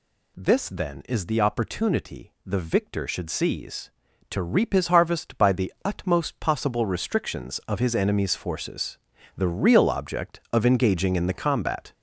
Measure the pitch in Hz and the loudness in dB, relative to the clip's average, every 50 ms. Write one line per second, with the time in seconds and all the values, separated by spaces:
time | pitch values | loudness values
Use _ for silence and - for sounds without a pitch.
0 | _ _ _ _ _ _ _ 92 95 160 220 269 - - 92 85 82 71 69 71 | _ _ _ _ _ _ _ -4 2 2 2 2 0 -6 -6 -4 -6 -6 -6 -12
1 | - - 127 107 85 90 110 110 104 104 - - 110 - - - 220 220 160 98 | -6 -4 -4 -4 -2 -2 0 2 2 2 2 0 -4 -4 -2 -2 0 0 0 0
2 | - - - 62 58 - _ _ _ 98 95 95 82 82 - 226 220 _ - - | -2 -6 -14 -14 -16 -18 _ _ _ -2 -2 -2 -2 0 0 -2 -2 _ -6 -6
3 | 69 - - - 85 78 - - 165 175 107 76 57 - - - - - _ _ | -6 -4 -6 -6 -6 -6 -4 -2 -2 -2 -2 -4 -8 -12 -14 -14 -14 -16 _ _
4 | _ _ _ _ _ _ - 101 87 87 95 175 233 - - 190 180 - 180 170 | _ _ _ _ _ _ -6 -4 -4 0 0 -2 0 2 0 0 2 4 4 4
5 | 170 160 170 160 - - - _ 107 98 95 85 95 87 - _ _ 202 - - | 4 4 0 -6 -6 -14 0 _ 4 4 4 2 -2 -4 -6 _ _ -8 -6 -4
6 | - 180 175 170 160 - - _ - 165 151 - - 135 120 120 117 101 92 87 | -2 0 0 0 0 -4 -10 _ -2 -2 -2 0 -2 -2 0 0 0 0 0 -2
7 | - - - - - - - 73 62 64 - - _ - 107 - 123 123 110 107 | -2 -2 -4 -4 -4 -4 -8 -8 -8 -8 -10 -10 _ -4 -2 0 0 0 2 2
8 | 98 101 104 101 98 92 - - - 92 80 - - - - - - - - _ | 2 2 2 2 0 0 -2 -6 -4 -6 -6 -6 -8 -12 -8 -8 -10 -10 -10 _
9 | _ _ _ _ - - _ - 92 90 85 92 131 226 247 208 110 78 64 69 | _ _ _ _ -20 -18 _ -2 -2 0 0 2 4 6 6 6 6 4 2 -2
10 | 71 - - 60 73 _ - - _ _ - 117 104 123 131 113 131 110 95 82 | -4 -6 -6 -6 -6 _ -12 -20 _ _ 0 2 4 4 4 4 4 2 2 2
11 | 95 92 92 87 87 90 92 - - 147 143 123 82 - 55 - _ - _ _ | 2 2 2 2 0 0 -2 -2 -2 -2 -2 0 -2 -4 -4 -6 _ -20 _ _